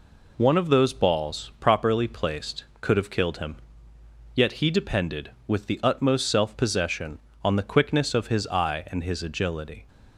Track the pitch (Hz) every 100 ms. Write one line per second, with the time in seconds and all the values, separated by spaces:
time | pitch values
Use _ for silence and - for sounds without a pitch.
0 | _ - - - 120 165 170 135 131 -
1 | 92 80 76 - - - - 107 113 110
2 | 120 - 85 76 - - - - - 98
3 | 95 - 87 80 78 - - - - -
4 | - - - - 117 - 156 180 - 110
5 | 87 76 71 - - 104 - 98 127 -
6 | 135 131 - 107 107 - 113 101 85 -
7 | 80 73 - - 101 101 98 147 143 151
8 | 139 120 - 110 - 90 82 76 - 90
9 | 85 82 82 - 92 80 78 - - -
10 | -